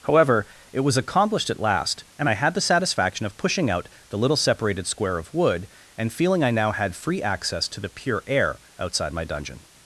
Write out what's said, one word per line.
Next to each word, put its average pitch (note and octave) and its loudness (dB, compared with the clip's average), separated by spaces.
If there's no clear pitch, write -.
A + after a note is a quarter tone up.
However, C#3+ 6
it - -2
was C3+ 2
accomplished G3 2
at A#2 -4
last, G2 0
and D3 0
I A2 4
had C#3+ 0
the G3+ 0
satisfaction F3 0
of G2+ -8
pushing F#3 0
out F2 -2
the G#2+ -4
little C3 2
separated G2+ 0
square F#2 -2
of E2+ -8
wood A2 0
and A2+ -4
feeling F3+ 0
I B2 2
now G#2+ 2
had G2+ -2
free F#3 -4
access F#2+ -4
to - -10
the G2+ -8
pure - -4
air G#2+ 0
outside E2+ -4
my E2 -4
dungeon. D2 -8